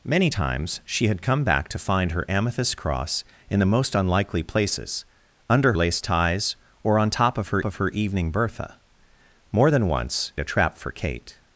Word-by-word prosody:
Many 175 +1 +3
times 75 - -2
she 115 - +1
had 105 -5 -1
come 130 +7 +1
back - - +2
to - - -6
find 95 -4 0
her 85 - -2
amethyst 120 +6 0
cross - - -3 0.2
in 100 - +1
the 100 - +4
most 115 +7 +2
unlikely 95 -2 +1
places, 100 +3 -1 0.5
under 130 +2 +5
lace 85 0 +2
ties 85 +4 +1 0.3
or 110 0 +3
on 110 0 +3
top 120 +2 +2
of 110 -3 -4
her 100 - +1
of 105 -3 -4
her 95 -1 0
evening 95 -4 -2
Bertha. 110 +4 -3 0.8
More 130 +9 +6
than 130 -10 +3
once 65 -6 -1
a - - -3
trap - - +1
for - - -8
Kate. - - -8
100 Hz, 180 wpm, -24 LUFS, 85-115 Hz, 0.8 s, More